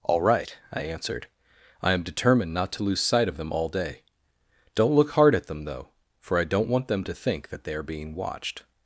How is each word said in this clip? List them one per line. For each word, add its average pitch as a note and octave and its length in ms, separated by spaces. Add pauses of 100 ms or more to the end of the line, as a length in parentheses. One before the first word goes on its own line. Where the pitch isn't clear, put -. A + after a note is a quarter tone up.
"All E2+ 180
right," G#2 360 (160)
I - 80
answered; D#2 460 (540)
"I F#2 100
am F#2 100
determined F2+ 520
not F2+ 200
to - 100
lose G2 180
sight A#2+ 260
of - 100
them D#2+ 140
all D#2+ 180
day. E2 320 (720)
Don't B2+ 220
look D3 160
hard D3+ 240
at F2 120
them, D2+ 180
though, C2+ 240 (300)
for F2+ 200
I F2 40
don't G2 260
want B2+ 180
them G2 160
to F2 100
think E2+ 360
that - 160
they D#2 100
are D#2 80
being D#2 320
watched." - 480 (220)